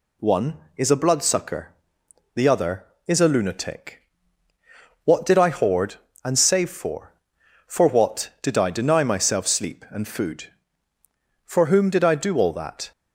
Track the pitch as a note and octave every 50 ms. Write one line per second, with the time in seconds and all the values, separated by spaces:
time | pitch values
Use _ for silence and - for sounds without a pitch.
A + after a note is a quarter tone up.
0 | _ _ _ _ - G#2+ G2 F2+ A2+ D3+ D#3+ - _ _ _ - B2+ B2+ C#3+ C3+
1 | D#3 E3+ E3+ D3 - - C3 G#2+ - - - D2+ - - _ _ _ _ _ _
2 | _ _ _ _ _ _ _ A#2+ B2 C#3+ C3 - F2 E2+ F#2+ G2 - _ _ _
3 | _ - F3 E3 F3 D#3+ C#3+ B2 G#2 F#2+ F2 - - - - - _ - - _
4 | _ _ _ _ _ _ _ _ _ _ _ _ _ _ - - - _ _ _
5 | _ - E3+ E3 - - F#3 F#3 F3+ F3 - - B2+ G2+ F#2 F2+ F#2+ G#2 - -
6 | _ _ _ - - B2+ C3 C3 - - F#3 F#3 F3 E3+ - - - E2+ D2+ -
7 | - - _ _ _ _ _ _ _ _ _ _ _ _ - - - D#3 - A#2
8 | G#2+ - - - - - _ _ - C#3 - A#2 F#2+ F2+ E2+ A2+ A#2 C#3+ D#3+ D#3+
9 | D3 B2 G#2 F#2 - - G#2+ F#2+ F2+ - - - G#2+ E2 - _ - - - G#2
10 | G#2+ - - - G#2+ E2 - - - - _ _ _ _ _ _ _ _ _ _
11 | _ _ _ _ _ _ _ _ _ - - F3+ E3+ C#3+ F#3+ G3+ G3+ F#3+ F3+ F#3
12 | F3 E3+ D#3+ C#3+ - G3+ F#3 C3 G2 E2+ D#2 E2+ D#2+ - - - - - _ _
13 | _ _